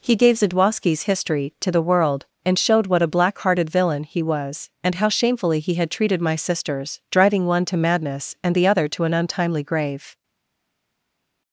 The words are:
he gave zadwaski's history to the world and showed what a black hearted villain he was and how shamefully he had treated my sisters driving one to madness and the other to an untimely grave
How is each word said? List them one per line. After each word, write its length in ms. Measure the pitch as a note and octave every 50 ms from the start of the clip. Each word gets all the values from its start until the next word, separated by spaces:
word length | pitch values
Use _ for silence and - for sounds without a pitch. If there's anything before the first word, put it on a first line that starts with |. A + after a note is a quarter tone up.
| -
he 120 | - A#3
gave 220 | G3+ A#3+ A#3+ A#3
zadwaski's 640 | A3+ G#3+ F3+ F3 F#3 F#3 G#3+ D#3+ - - F3 D#3+ - -
history 500 | - F#3+ - - - D#3 C#3+ C#3 D3 _ _
to 120 | - F#3
the 100 | E3+ E3+
world 440 | D#3+ E3+ F3+ F3+ E3 D3+ C#3 C#3 - _ _ _ _
and 140 | F#3 F#3
showed 300 | - - - A3 A3 G#3+
what 160 | F#3+ F#3 E3+ E3+
a 40 |
black 300 | D#3+ D3 F3 F3 F#3+ -
hearted 320 | - - G3 F3+ F3+ E3+ D#3+
villain 340 | D#3+ F3+ F#3 F3 D3+ C#3+ D3+
he 200 | - - F3 D#3+
was 480 | D#3+ D#3 D3 C#3+ C#3 D3+ - - _ _ _ -
and 120 | F#3 F3
how 140 | F3 G#3 G#3+
shamefully 500 | - - A#3+ A#3+ B3 A#3 - E3+ D#3+ D#3
he 160 | D3+ F#3 E3+
had 160 | F3 E3+ D#3+
treated 280 | - - G#3+ G3+ G3 E3+
my 160 | E3+ D#3+ D#3+
sisters 640 | D#3+ - - F3 - - - C#3+ C3+ C#3 - - - _ _
driving 340 | - F#3 F#3+ G3+ G3+ F#3+ F3+
one 200 | F3 F3 F3 F3+
to 120 | - F#3+
madness 580 | E3+ E3 E3 F3 F3 D#3 C#3+ C#3 C#3+ - - - _ -
and 120 | F3 F3
the 100 | F3+ F3
other 220 | F#3+ G#3 F#3+ D3+
to 160 | D3 - - E3+
an 100 | D#3+ E3
untimely 480 | E3 E3+ E3+ - - F3 E3+ E3+ D3+
grave 560 | C#3+ - E3 D#3 D3+ C#3+ C#3 C#3 - - - _ _ _ _ _ _ _ _ _ _ _ _ _ _ _ _ _ _ _ _ _ _ _ _ _ _ _